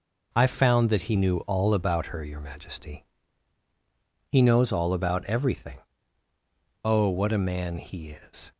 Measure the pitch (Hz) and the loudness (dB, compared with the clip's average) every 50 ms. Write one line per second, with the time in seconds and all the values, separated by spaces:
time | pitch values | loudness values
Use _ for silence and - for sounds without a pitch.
0 | _ _ _ _ _ _ _ 117 127 131 - - 135 123 123 120 117 110 107 98 | _ _ _ _ _ _ _ 2 2 2 2 2 2 4 4 4 4 2 2 0
1 | - - 110 98 98 92 90 90 - - 98 92 98 107 107 92 82 95 85 85 | 0 0 0 2 2 2 2 0 -2 -2 0 2 2 2 2 2 0 0 -2 -2
2 | 82 - - 80 76 76 76 76 73 71 73 - - - - - - 76 76 - | -2 -6 -8 -8 -8 -8 -10 -10 -10 -12 -14 -16 -14 -12 -12 -12 -12 -12 -14 -16
3 | _ _ _ _ _ _ _ _ _ _ _ _ _ _ _ _ _ _ _ _ | _ _ _ _ _ _ _ _ _ _ _ _ _ _ _ _ _ _ _ _
4 | _ _ _ _ _ _ - 135 123 123 117 120 127 - 110 87 85 87 92 85 | _ _ _ _ _ _ 4 6 6 6 6 4 4 2 0 0 0 0 0 0
5 | 92 87 87 90 - - 107 123 143 131 - - - - - - _ _ _ _ | 0 0 -2 -2 -2 -4 -4 -2 -2 -2 -4 -4 -8 -16 -16 -16 _ _ _ _
6 | _ _ _ _ _ _ _ _ _ _ _ _ _ _ _ _ - 110 110 107 | _ _ _ _ _ _ _ _ _ _ _ _ _ _ _ _ -2 0 2 2
7 | 107 98 90 90 98 107 110 101 95 90 90 90 90 87 85 85 - - - 85 | 2 2 0 0 0 0 0 0 0 -2 -2 -2 -4 -4 -6 -8 -8 -10 -10 -10
8 | 80 78 78 - - - - - - - _ | -10 -10 -14 -16 -18 -14 -12 -12 -12 -10 _